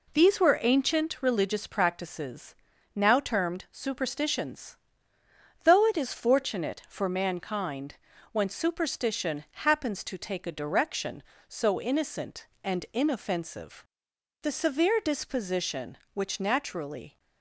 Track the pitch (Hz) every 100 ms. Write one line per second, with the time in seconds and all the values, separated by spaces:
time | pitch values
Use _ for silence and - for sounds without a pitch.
0 | _ 294 359 - 339 - 233 269 - 311
1 | 320 - 262 226 196 208 - - 175 170
2 | 165 - 139 139 - _ _ _ _ -
3 | 202 262 277 214 175 180 - - 269 262
4 | 262 - 294 - 143 - - - _ _
5 | _ _ _ _ _ _ - 381 440 359
6 | 262 - 233 269 269 196 151 - - -
7 | 196 185 190 180 - 214 180 139 139 -
8 | _ - - 220 196 - 330 339 320 -
9 | 233 - 175 147 - - 302 302 247 196
10 | - 185 - 190 175 151 147 190 311 -
11 | 135 143 - - _ - 220 185 226 285
12 | 302 - 127 - - _ 196 180 - 233
13 | 294 247 - 175 165 - - - _ _
14 | _ _ _ _ 302 - 320 269 349 453
15 | 330 285 - 262 190 185 - 135 123 -
16 | _ - 196 - 196 262 - 175 143 143
17 | 147 _ _ _